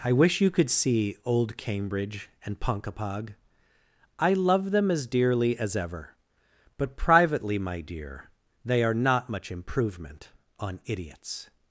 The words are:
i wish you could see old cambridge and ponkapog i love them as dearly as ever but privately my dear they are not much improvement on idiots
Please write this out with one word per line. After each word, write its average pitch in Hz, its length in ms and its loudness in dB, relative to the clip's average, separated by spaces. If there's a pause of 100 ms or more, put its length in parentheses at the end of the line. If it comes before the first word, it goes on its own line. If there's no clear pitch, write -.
i 123 100 0
wish 160 280 4
you 196 80 6
could 160 220 2
see 110 440 2 (100)
old 120 320 0
cambridge 101 720 -4 (120)
and 104 160 -8
ponkapog 104 760 -6 (800)
i 180 160 2
love 190 380 2
them 208 180 2
as 156 160 0
dearly 120 540 2
as 104 160 -2
ever 85 400 -6 (640)
but 135 180 -4
privately 151 640 4
my 90 220 -4
dear 78 500 -12 (340)
they 120 180 2
are 113 120 2
not 123 340 0
much 104 220 -8
improvement 87 800 -6 (280)
on 95 260 -8
idiots - 680 -10 (180)